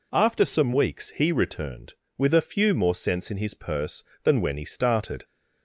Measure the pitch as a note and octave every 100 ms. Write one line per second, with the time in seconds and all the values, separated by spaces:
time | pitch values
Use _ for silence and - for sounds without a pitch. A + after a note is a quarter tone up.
0 | _ D3+ A3+ - G3 - C3 B2+ A2+ -
1 | - - D#3+ D3 F2+ - D2 A#1 A1+ -
2 | _ - C#3 D#3+ - - G#3+ D3 F2+ F2+
3 | - F2+ - G2 G#2 - - D2 D2+ -
4 | _ _ - C#3 E2 C#2+ D2+ - B2 A2+
5 | - C2+ - _ _ _